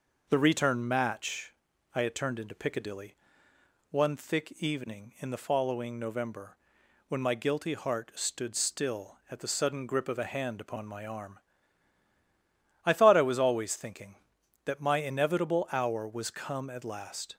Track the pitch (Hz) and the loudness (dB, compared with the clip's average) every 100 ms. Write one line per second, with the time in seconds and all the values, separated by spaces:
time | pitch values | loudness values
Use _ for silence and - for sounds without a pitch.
0 | _ _ _ 143 151 160 143 123 120 127 | _ _ _ 4 6 6 2 2 0 0
1 | 123 107 - - - _ _ _ _ 127 | 0 -2 -8 -8 -12 _ _ _ _ -2
2 | 120 - 135 117 107 104 147 - 107 98 | -2 -2 -4 -4 -8 -4 -4 -4 -6 -10
3 | 101 _ _ _ _ _ _ _ _ 143 | -14 _ _ _ _ _ _ _ _ 2
4 | 147 143 - 160 151 - 156 147 117 101 | 2 0 -2 -2 -2 -6 -4 -4 -6 -12
5 | 107 - 135 120 - 139 131 120 120 120 | -16 -10 -8 -8 0 2 2 -2 -6 -6
6 | 117 113 117 104 98 - _ _ _ _ | -4 -4 -4 -8 -16 -20 _ _ _ _
7 | _ 135 127 117 143 151 165 139 139 117 | _ -2 0 0 0 0 -2 -4 -2 -4
8 | - - - - 120 - - - 139 107 | -4 -6 -6 -4 -6 -2 -2 0 -2 -2
9 | 95 - - 123 123 - 143 139 123 131 | -10 -20 -16 -10 -6 0 0 -2 -2 -2
10 | 127 120 110 139 131 107 - 110 107 104 | -2 -4 -4 -4 -4 -6 -10 -10 -10 -10
11 | 107 110 98 95 _ _ _ _ _ _ | -8 -10 -10 -16 _ _ _ _ _ _
12 | _ _ _ _ _ _ _ _ - 160 | _ _ _ _ _ _ _ _ 0 8
13 | 220 185 131 127 131 117 107 - 117 98 | 10 10 6 4 4 4 -2 -6 -8 -12
14 | 101 98 _ _ _ _ - 143 143 147 | -18 -20 _ _ _ _ -6 -2 2 2
15 | 147 135 151 170 165 170 - 135 123 113 | 2 2 2 2 2 0 0 0 0 0
16 | 110 113 110 - - 139 135 123 117 104 | -4 -6 -6 -8 -6 -6 -6 -8 -8 -8
17 | 98 - - | -10 -10 -10